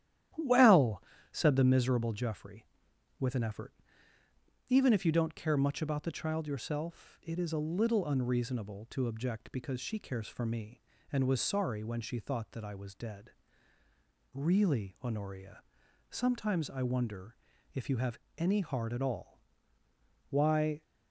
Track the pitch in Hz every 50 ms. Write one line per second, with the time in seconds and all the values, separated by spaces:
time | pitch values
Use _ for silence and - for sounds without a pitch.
0 | _ _ _ _ _ _ - - 330 240 247 254 262 226 196 156 131 113 104 -
1 | - - - - - _ - - - 151 135 131 131 127 131 131 120 127 127 120
2 | 113 117 107 101 123 117 104 - - 101 95 107 _ _ _ _ _ _ _ _
3 | _ _ _ _ 135 127 - 123 117 110 107 - 110 - _ _ _ _ _ _
4 | - _ _ _ _ _ _ _ _ _ _ _ _ _ 247 269 254 269 220 185
5 | - 165 147 165 160 156 - - - 160 151 139 139 139 - - 156 143 151 147
6 | - 170 - - - 160 156 160 156 151 143 123 - - 151 147 160 170 - -
7 | - - - _ _ 160 165 170 175 156 160 151 151 156 170 185 220 226 226 208
8 | - 147 143 131 123 120 127 123 120 120 127 117 104 101 101 101 110 _ - 135
9 | 127 120 113 110 120 127 110 110 _ - - 127 - - 131 127 - - - 208
10 | - - 131 117 107 - - - 120 113 117 113 107 107 117 _ _ _ _ _
11 | _ - - 139 131 127 135 123 - - - 202 190 135 110 107 107 110 117 117
12 | 113 - - 117 - - 139 117 113 _ - 117 107 104 104 95 98 95 - _
13 | 123 110 104 101 104 - _ _ _ _ _ _ _ _ _ _ _ _ _ _
14 | _ _ _ _ _ _ - 135 143 165 185 202 208 185 143 113 101 95 - _
15 | - 123 110 107 101 98 98 95 95 95 92 - _ _ _ _ _ _ _ _
16 | _ _ - - 247 254 247 - - 214 196 170 151 - 139 131 127 123 127 127
17 | 123 110 104 92 92 107 - _ _ _ _ _ _ _ _ 135 - - 135 113
18 | 127 123 113 - _ _ _ - 165 180 202 214 175 - 139 123 113 113 117 123
19 | 135 135 110 92 - - - _ _ _ _ _ _ _ _ _ _ _ _ _
20 | _ _ _ _ _ _ 139 139 147 156 156 156 156 156 151 156 _ _ _ _
21 | _ _